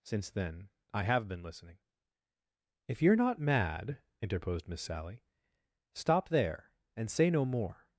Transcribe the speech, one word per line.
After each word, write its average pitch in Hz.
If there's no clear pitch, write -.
Since -
then, 90
I 104
have 117
been 90
listening.' 85
'If -
you're 180
not 240
mad,' 117
interposed 90
Miss 85
Sally, 82
'stop -
there, 110
and 110
say 165
no 147
more. 123